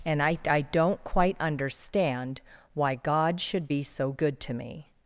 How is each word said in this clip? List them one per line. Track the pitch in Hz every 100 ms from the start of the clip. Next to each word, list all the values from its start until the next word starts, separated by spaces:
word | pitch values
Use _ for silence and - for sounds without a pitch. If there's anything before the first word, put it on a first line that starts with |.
And | 165 151
I | 147 170 -
I | 151
don't | 139 165 170 208
quite | - 190 180 -
understand | 160 143 135 - - 202 165 123 127 131 - - _
why | 151 143
God | 131 151 156 160 175
should | - 190 151
be | 143
so | 139 - 135
good | 135 151 139
to | -
me." | 120 120 156 - _